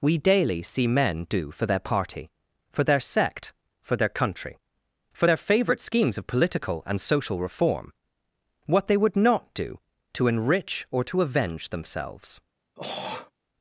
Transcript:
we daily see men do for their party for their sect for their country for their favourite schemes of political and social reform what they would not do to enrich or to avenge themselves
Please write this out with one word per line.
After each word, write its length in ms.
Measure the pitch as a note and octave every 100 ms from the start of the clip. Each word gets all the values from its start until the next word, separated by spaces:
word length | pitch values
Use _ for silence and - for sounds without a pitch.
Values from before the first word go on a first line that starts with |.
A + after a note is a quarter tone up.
we 160 | C#3+ E3
daily 460 | F#3+ G3 C#3+ E2+
see 240 | - - A#2+
men 400 | B2+ B2+ D#2+ E2
do 220 | G2 D2
for 160 | - G#2
their 120 | F#2+
party 520 | - G#2 F#2 - - _ _ _ _
for 120 | -
their 160 | C#3 C#3
sect 540 | - G#3+ C3+ - - _ _ _
for 140 | -
their 140 | A2+ G#2+
country 480 | - A#2 - - - _ _ _ _ _
for 140 | -
their 120 | E3+ D#3+
favourite 460 | - G#3+ F3 C#3
schemes 360 | - A#3 D#3+ G#2
of 100 | -
political 560 | B2 F3+ - - E2 -
and 140 | G2+
social 400 | - D3 - F#2
reform 500 | F2+ - E3+ D2+ - _ _ _ _ _ _ _ -
what 200 | F#3+ F#3+
they 100 | G3+
would 200 | G#3 G3
not 360 | A3+ A3+ -
do 260 | - C2+ - _ _ _
to 140 | - B2
enrich 580 | A#2 A2+ F#3 - - -
or 100 | B2+
to 180 | B2 F3+
avenge 480 | D#3+ C3 F#2+ E2 -
themselves 680 | F2 D#2+ - C#2 G1+ - - _ _ _ - - - - - - _ _ _